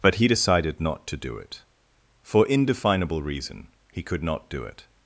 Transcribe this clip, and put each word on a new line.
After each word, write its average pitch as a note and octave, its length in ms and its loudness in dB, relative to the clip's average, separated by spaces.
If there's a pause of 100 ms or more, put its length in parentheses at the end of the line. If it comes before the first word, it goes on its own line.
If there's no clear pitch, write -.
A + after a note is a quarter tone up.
But F#2+ 140 4
he A2+ 120 4
decided F2 540 2
not D#2+ 260 -4
to D2 100 -8
do B1 200 -10
it. - 240 -18 (600)
For G#2+ 240 4
indefinable G2+ 720 2
reason C#2+ 460 -8 (240)
he F2 120 -10
could E2 200 -4
not D#2+ 260 -4
do C2+ 140 -8
it. G1+ 220 -16 (200)